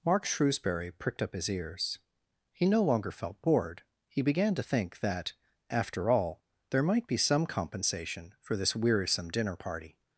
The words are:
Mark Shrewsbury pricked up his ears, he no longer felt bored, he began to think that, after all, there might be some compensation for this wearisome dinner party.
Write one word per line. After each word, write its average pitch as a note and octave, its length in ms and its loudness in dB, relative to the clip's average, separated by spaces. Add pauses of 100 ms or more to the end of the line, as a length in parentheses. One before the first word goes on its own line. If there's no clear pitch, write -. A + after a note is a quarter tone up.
Mark F#3+ 220 2
Shrewsbury F2+ 640 0
pricked - 320 -6
up G#2+ 140 -4
his F2+ 120 -4
ears, F2+ 520 -4 (520)
he - 140 0
no G#3 180 4
longer A2 280 2
felt - 300 -8
bored, F#2 420 2 (260)
he C#3 140 -2
began E3+ 320 2
to C3 80 -2
think G2+ 380 -2
that, F2+ 320 -2 (360)
after A2 400 -2
all, F#2+ 340 2 (280)
there C3+ 120 2
might G#3 220 2
be A#2 120 0
some D3 280 2
compensation F2 920 -6
for - 160 -4
this F#2+ 220 -2
wearisome G2+ 520 0
dinner G2+ 280 -2
party. D#2+ 420 -10 (180)